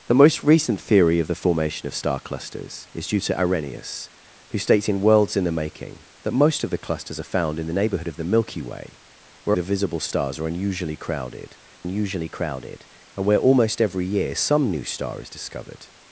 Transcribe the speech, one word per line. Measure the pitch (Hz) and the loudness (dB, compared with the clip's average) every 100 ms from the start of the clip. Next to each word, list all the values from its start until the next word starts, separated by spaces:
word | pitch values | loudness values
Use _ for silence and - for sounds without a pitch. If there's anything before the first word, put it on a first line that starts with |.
| - | 2
The | |
most | 123 156 - | 8 8 8
recent | 143 160 - 98 | 4 4 4 -4
theory | - 101 85 85 | 4 6 6 4
of | 80 | 0
the | |
formation | 85 92 82 78 - | 0 2 2 0 -4
of | 71 | -8
star | - 80 67 | -4 -2 -4
clusters | - 69 - 50 50 - - | -6 -10 -8 -12 -12 -14 -12
is | - | -10
due | - 104 | -2 -2
to | - - | 0 0
Arrhenius, | 90 90 71 57 - - - - - - - | 0 0 -4 -10 -12 -12 -14 -18 -20 -20 -8
who | 104 | -6
states | - 107 104 | 2 2 2
in | 98 | 2
"Worlds | 104 107 104 101 | 4 4 4 0
in | |
the | 90 | 0
Making" | 82 78 - 50 50 - - | -2 -4 -8 -14 -14 -20 -8
that | 104 | -4
most | 117 151 151 | 2 2 2
of | 98 | -4
the | 90 | -4
clusters | - 80 - 78 | -4 -8 -6 -10
are | 76 | -4
found | 95 80 78 | -2 0 -2
in | 80 | -2
the | 90 | -2
neighborhood | 107 87 80 | 0 -2 -4
of | 80 | -6
the | |
Milky | 82 113 110 85 | 0 0 0 -8
Way, | 62 50 50 - - - - - | -8 -10 -14 -18 -20 -20 -20 -8
where | - | 0
the | 95 | 0
visible | 87 98 95 80 | 0 -2 0 -2
stars | - 85 69 67 | -4 -2 -2 -4
are | 80 | -4
unusually | 85 101 90 85 78 | -2 -2 -2 -4 -6
crowded | - 76 64 - 50 - - - | -6 -4 -6 -10 -16 -18 -20 -12
unusually | 90 101 101 95 82 | -6 -4 -2 -4 -6
crowded | - 80 67 55 50 - - - - | -6 -6 -6 -10 -16 -20 -20 -14 -2
and | |
where | 98 104 | 2 4
almost | 127 131 113 - | 6 6 4 2
every | 107 92 | 0 0
year | 90 101 76 | -2 0 -2
some | - - 151 127 | -4 0 2 2
new | 80 | -2
star | 58 - 64 52 | -6 -6 -6 -8
is | 58 | -12
discovered. | - - 62 50 - - - - | -14 -12 -12 -12 -18 -20 -20 -20